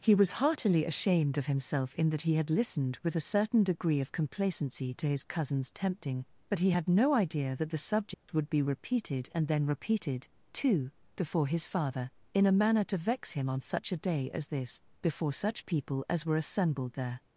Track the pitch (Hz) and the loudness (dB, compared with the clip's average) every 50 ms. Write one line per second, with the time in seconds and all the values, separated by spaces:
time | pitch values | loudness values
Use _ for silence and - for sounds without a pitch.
0 | - 220 208 190 202 180 - - 262 302 320 - - 208 180 160 151 - - - | 6 6 6 6 6 4 2 2 2 2 2 2 2 2 2 2 2 0 0 0
1 | - 202 180 170 151 143 135 143 135 143 139 139 - - 151 139 131 131 - - | 2 2 2 4 2 2 0 -2 -2 0 -2 -2 0 0 0 -2 -2 -2 -2 0
2 | 165 160 156 147 - 165 160 160 156 151 156 190 240 - - 147 135 127 127 - | 0 0 0 0 0 0 0 0 2 0 0 0 0 0 -2 -2 -2 -2 -4 -2
3 | - 170 156 165 - - - 202 214 214 - 226 202 190 170 - - 165 151 143 | -4 -2 -2 0 -2 2 2 0 0 2 2 2 2 2 0 0 0 0 2 0
4 | 135 - - - 156 - - - 196 196 165 - 147 131 - - 135 127 123 - | 0 -2 -2 -2 -2 -2 -2 -2 -2 -2 0 -2 -2 -4 -4 -4 -4 -6 -4 -2
5 | - 147 143 139 - _ - 175 147 - 139 135 131 - _ - 190 190 180 - | -2 -2 -2 -2 -4 _ -4 -4 -2 -2 -2 -2 -2 -4 _ -4 -2 -2 -2 -2
6 | - 139 131 127 127 _ - - _ _ 208 175 175 196 170 175 160 180 175 196 | -4 -4 -4 -4 -6 _ -16 -20 _ _ -2 2 2 2 2 2 2 4 4 4
7 | 254 294 294 240 190 156 - 151 139 131 131 127 160 156 - 151 - - 214 214 | 4 4 4 2 2 0 0 -2 -2 -2 -2 -2 -2 -2 -2 -2 0 0 0 -2
8 | 208 - - _ _ - - 156 151 - - 147 139 139 139 _ - - 254 240 | -2 -4 -10 _ _ -2 -2 -2 0 2 0 0 2 0 -2 _ -2 -2 -2 -2
9 | - - 143 131 127 - - 165 156 143 156 147 147 143 147 - - - 220 208 | 0 -2 -4 -4 -4 -4 -2 -2 0 2 2 0 2 0 -2 -4 0 -2 -2 0
10 | - 151 131 127 - - _ _ _ _ - - - 277 214 151 127 131 _ _ | 0 -4 -4 -4 -6 -12 _ _ _ _ -6 -2 2 2 2 2 0 -4 _ _
11 | - - _ - 175 - - 170 147 135 160 165 - - - 180 151 139 131 131 | -20 -18 _ -6 -6 -2 0 0 0 0 0 -2 -2 -2 -2 -2 -2 -2 -2 -4
12 | 123 131 _ - - - - 196 196 196 190 196 214 220 220 220 202 - 202 170 | -6 -6 _ -18 -20 -2 2 4 4 6 6 4 4 4 4 2 2 0 -2 -2
13 | 165 214 247 - - - - 143 131 131 131 131 - - - 160 - - 185 156 | 0 -2 -2 -2 -4 -6 -4 -2 -2 -2 -2 -4 -4 -2 -4 -4 -2 -4 -6 -4
14 | - 185 165 143 131 131 - - 151 - 151 139 127 120 - - _ - - _ | -2 -2 0 0 -2 -4 -4 -6 -6 -4 -4 -6 -4 -6 -8 -10 _ -20 -20 _
15 | - 165 - - 165 143 139 - - 208 220 - - - 175 151 - - 139 135 | -2 -2 -2 0 -2 -2 -2 0 -2 -2 -4 -4 -4 -2 -2 -2 0 -2 -4 -4
16 | - - 175 165 - 160 156 156 156 - - 208 185 165 143 135 127 127 - 139 | -2 -2 -2 -2 0 0 0 0 0 0 0 2 2 2 0 -2 -4 -6 -4 -6
17 | 127 123 123 123 _ _ _ | -6 -6 -6 -8 _ _ _